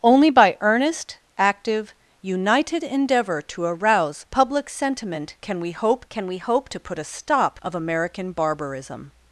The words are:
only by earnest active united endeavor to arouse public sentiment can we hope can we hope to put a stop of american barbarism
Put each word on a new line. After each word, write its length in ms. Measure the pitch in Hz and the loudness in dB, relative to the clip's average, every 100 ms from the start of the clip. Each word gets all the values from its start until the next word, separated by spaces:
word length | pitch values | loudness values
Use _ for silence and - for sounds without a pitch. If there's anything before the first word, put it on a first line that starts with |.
only 280 | 233 269 311 | 6 6 8
by 260 | 254 196 - | 8 6 6
earnest 580 | 208 226 294 320 - - _ - | 2 2 0 -2 -12 -18 _ 0
active 560 | 196 196 - 220 214 _ _ _ | 0 0 -4 -4 -6 _ _ _
united 580 | 190 185 190 247 311 330 | -6 -2 2 2 2 -4
endeavor 580 | 285 277 269 254 196 156 | -2 -2 2 2 0 -6
to 220 | - - | -6 -6
arouse 600 | 170 170 214 208 151 151 - | -4 0 2 2 2 -4 -4
public 360 | 254 254 285 285 | 0 2 0 -4
sentiment 680 | - 277 262 208 156 151 - | -4 -4 -4 -6 -8 -10 -14
can 180 | - 185 | -8 -6
we 140 | 170 | -6
hope 320 | 160 220 254 - | -2 0 0 -2
can 160 | 226 185 | -8 -8
we 140 | 185 | -8
hope 300 | 202 247 - | -2 -2 -2
to 120 | 208 | -14
put 180 | - 165 | -12 -12
a 60 | |
stop 540 | 147 - - 285 175 - | -10 -12 -2 0 0 -2
of 140 | - | -8
american 560 | 175 165 165 175 - 185 | -6 -4 -2 -2 -6 -8
barbarism 800 | 170 156 151 143 135 135 120 135 _ _ | -2 -2 -2 -6 -10 -12 -16 -16 _ _